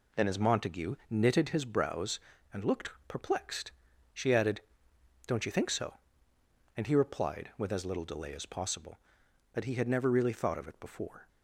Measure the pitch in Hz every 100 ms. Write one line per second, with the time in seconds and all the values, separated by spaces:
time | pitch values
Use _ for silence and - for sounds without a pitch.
0 | _ - 101 95 110 113 - 85 82 135
1 | - 110 117 143 156 165 127 107 76 80
2 | 104 - - - _ 101 95 262 - -
3 | _ - - 392 - - - - _ _
4 | _ - 135 120 107 104 _ _ _ _
5 | _ _ - 120 - - 359 - - -
6 | _ _ _ _ _ _ _ - 113 143
7 | 139 - 80 78 80 - 101 98 92 90
8 | 82 78 78 71 - - 92 - 82 82
9 | _ _ _ _ _ 117 113 120 120 127
10 | 131 123 123 113 110 82 - - 90 -
11 | - - - _